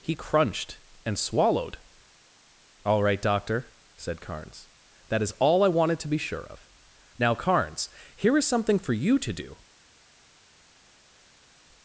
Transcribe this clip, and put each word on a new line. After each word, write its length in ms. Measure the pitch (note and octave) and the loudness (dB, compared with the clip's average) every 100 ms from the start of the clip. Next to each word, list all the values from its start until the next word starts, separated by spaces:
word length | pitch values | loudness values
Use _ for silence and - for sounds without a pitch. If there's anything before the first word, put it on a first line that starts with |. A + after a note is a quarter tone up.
"He 140 | - | -4
crunched 640 | D#3 - D#3 C3+ - - - - - | -6 2 2 2 0 -10 -14 -20 -10
and 120 | A#2 G2+ | -6 -4
swallowed 600 | - A#2 G#3+ C3+ D#2+ - - - - _ _ _ _ _ _ _ | -2 2 2 2 -2 -12 -20 -20 -20 _ _ _ _ _ _ _
all 200 | G#2 G#2+ | 0 2
right, 180 | G2+ G2 | 2 2
Doctor," 540 | G#2+ G2+ - A2+ - - _ | 0 0 -2 -4 -6 -20 _
said 260 | - - E2+ | -12 -10 -10
Carnes. 460 | - D#2+ - - - _ _ - - | -10 -12 -12 -18 -20 _ _ -20 -4
"That 120 | A2 | -2
is 120 | G#2+ | -2
all 300 | - C#3 F3+ | 0 2 4
I 40 | G3 | 4
wanted 320 | E3 D#3+ E3 | 4 0 0
to 80 | D3 | -2
be 100 | D3+ | -4
sure 280 | - D#2 | -4 -10
of. 260 | - - - _ _ - _ - | -12 -18 -20 _ _ -20 _ -2
Now 160 | A#2+ | 0
Carnes, 540 | A#2 - F3 D#2+ D#2+ - - - | 2 2 2 0 -6 -10 -12 -20
here 200 | - G#3+ D4 | 0 2 4
is 80 | C#4 | 2
something 320 | A#3+ A3 G3+ | 0 2 0
for 140 | - | 0
you 260 | A2 E3 C4+ | 0 2 2
to 120 | - | 0
do. 260 | E2+ C2 - - _ _ _ _ _ _ _ _ _ _ _ _ _ _ _ _ _ _ _ _ - | -8 -10 -16 -20 _ _ _ _ _ _ _ _ _ _ _ _ _ _ _ _ _ _ _ _ -20